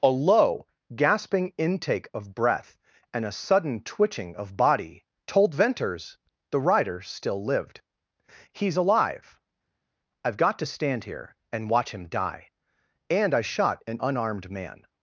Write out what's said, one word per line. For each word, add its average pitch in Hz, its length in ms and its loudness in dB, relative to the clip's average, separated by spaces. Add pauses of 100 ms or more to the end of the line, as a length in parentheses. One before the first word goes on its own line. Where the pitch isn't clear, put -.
A 139 40 6
low, 139 580 4 (300)
gasping 185 640 2
intake 160 520 -2
of 101 220 -10
breath 117 420 0 (380)
and 117 100 -2
a 104 80 -4
sudden 160 520 0
twitching 98 520 -2
of 98 220 -10
body 113 480 0 (220)
told 196 260 4
Venters 139 640 -2 (320)
the 143 100 0
rider 131 420 0
still 101 440 -6
lived. 120 380 -4 (680)
"He's 185 260 0
alive! 180 640 0 (840)
I've 107 140 -2
got 185 200 2
to 147 80 -4
stand 135 380 -4
here 80 320 -12 (160)
and 110 180 -6
watch 117 240 0
him 90 140 -10
die. 90 420 -4 (580)
And 180 280 2
I 117 60 4
shot 127 440 -2
an 113 160 -6
unarmed 113 500 -2
man." 95 380 -10 (160)